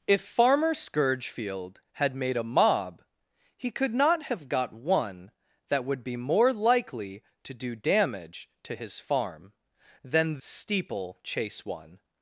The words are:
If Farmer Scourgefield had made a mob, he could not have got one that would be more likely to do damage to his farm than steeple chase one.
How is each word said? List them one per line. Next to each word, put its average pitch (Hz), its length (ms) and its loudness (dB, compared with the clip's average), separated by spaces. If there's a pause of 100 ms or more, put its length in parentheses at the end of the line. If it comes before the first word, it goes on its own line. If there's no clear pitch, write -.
If 202 140 4
Farmer 285 520 4
Scourgefield 120 1080 -2 (120)
had 139 220 0
made 131 220 -2
a 117 60 -2
mob, 117 580 2 (540)
he - 160 -4
could 262 220 -2
not 294 300 2
have 160 260 -6
got 127 240 0
one 113 580 -2 (380)
that 135 160 0
would 131 180 -2
be 123 140 -4
more 170 340 2
likely 208 720 0 (200)
to 135 100 -10
do 120 220 -4
damage 113 760 -2 (140)
to 123 120 -8
his 107 240 -8
farm 98 540 -4 (500)
than 156 380 0
steeple 107 840 -2
chase - 420 -4
one. 85 340 -8 (220)